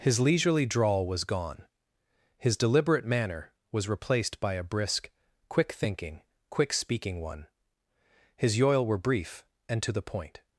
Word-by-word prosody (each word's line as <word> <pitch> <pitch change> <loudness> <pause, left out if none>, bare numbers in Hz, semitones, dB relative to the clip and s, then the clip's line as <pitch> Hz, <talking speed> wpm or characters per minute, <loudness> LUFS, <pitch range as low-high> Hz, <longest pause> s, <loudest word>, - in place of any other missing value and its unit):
His 125 -3 +4
leisurely 160 +2 +4
drawl 105 -5 +2
was 90 -1 -2
gone. 85 -4 -5 0.8
His 115 -5 +2
deliberate 145 +3 +4
manner 110 -9 -2 0.2
was 105 -3 -2
replaced 110 +2 -1
by 100 -3 -2
a 90 - -5
brisk, 105 +3 -2 0.4
quick - - +1
thinking, 85 -6 -5 0.3
quick - - 0
speaking 100 -7 -1
one. 80 -1 -10 0.9
His 115 -3 +1
yoil 135 -1 +5
were 110 -1 +1
brief 100 -5 -2 0.2
and 115 -1 -2
to - - -1
the - - -3
point. - - -9
110 Hz, 145 wpm, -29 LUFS, 90-125 Hz, 0.9 s, yoil